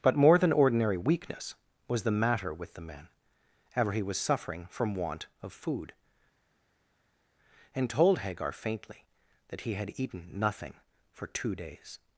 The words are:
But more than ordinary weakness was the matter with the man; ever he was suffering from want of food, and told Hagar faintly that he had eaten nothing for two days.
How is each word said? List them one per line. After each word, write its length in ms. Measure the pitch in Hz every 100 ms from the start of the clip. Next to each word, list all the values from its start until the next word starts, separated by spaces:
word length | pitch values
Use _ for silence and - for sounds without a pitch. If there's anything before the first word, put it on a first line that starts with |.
But 140 | 135
more 220 | 143 143 175
than 140 | 180
ordinary 480 | 151 135 117 110 92
weakness 560 | 104 170 - - - - _ _ -
was 160 | 120
the 60 | 110
matter 440 | 104 113 117 92
with 200 | 78 85
the 60 | -
man; 280 | 82 71 80 _ _ _ _ _ _ 127
ever 160 | 107
he 100 | 107
was 160 | 98 95
suffering 480 | - 143 - 85 90
from 240 | - 113
want 320 | 95 85 78 - _
of 100 | 101
food, 420 | - - 123 73 _ _ _ _ _ _ _ _ _ _ _ _ _ _ _ _ - -
and 140 | 139 123
told 300 | 120 180 156
Hagar 340 | 104 87 73
faintly 540 | - 113 110 - - _ _ _ _ _
that 140 | -
he 120 | 117
had 180 | 98 101 -
eaten 320 | 127 90 85
nothing 420 | 98 107 - 73 - _ _ _
for 140 | - -
two 280 | - 117
days. 440 | 90 82 - - - _